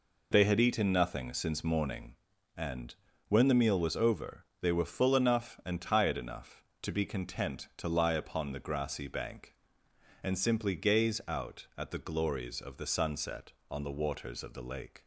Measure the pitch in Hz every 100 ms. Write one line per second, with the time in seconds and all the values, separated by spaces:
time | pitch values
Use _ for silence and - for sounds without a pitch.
0 | _ _ _ 104 101 104 120 113 101 92
1 | 87 71 64 - 85 76 82 80 73 57
2 | 57 - _ _ _ 82 78 64 60 -
3 | _ _ _ 104 135 123 113 95 82 80
4 | 92 90 58 67 _ _ 87 85 82 -
5 | 127 135 127 120 - - 92 87 - 107
6 | 92 67 60 57 - - _ _ - 95
7 | 98 95 87 - 92 69 - - 85 82
8 | 82 80 - 80 73 67 71 73 69 -
9 | 69 67 58 55 - _ _ _ _ _
10 | _ - 95 92 117 110 104 85 104 110
11 | 113 104 - 73 60 - - - 73 80
12 | - 80 80 69 62 - - 67 76 -
13 | 80 73 - 57 - _ _ 73 71 71
14 | 76 71 58 58 60 57 62 65 - -